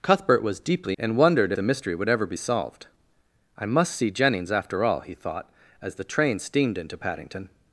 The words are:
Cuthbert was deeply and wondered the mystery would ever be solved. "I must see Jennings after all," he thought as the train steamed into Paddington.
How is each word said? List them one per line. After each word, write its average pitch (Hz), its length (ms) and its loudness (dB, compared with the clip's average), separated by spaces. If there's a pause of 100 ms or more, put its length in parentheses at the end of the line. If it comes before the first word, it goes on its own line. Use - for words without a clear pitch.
Cuthbert 131 420 4
was 104 160 -4
deeply 165 400 -2
and 113 180 -2
wondered 131 380 6
the 98 80 -2
mystery 101 340 -2
would 101 140 -2
ever 110 160 2
be 90 100 -8
solved. 87 520 -4 (720)
"I 107 80 -6
must 147 280 0
see 113 160 0
Jennings 95 420 0
after 98 320 -2
all," 95 160 0
he 82 140 -14
thought - 360 -8 (320)
as 95 140 -8
the 95 80 -8
train 135 340 0
steamed 120 400 0
into 82 180 -10
Paddington. 92 540 -8 (240)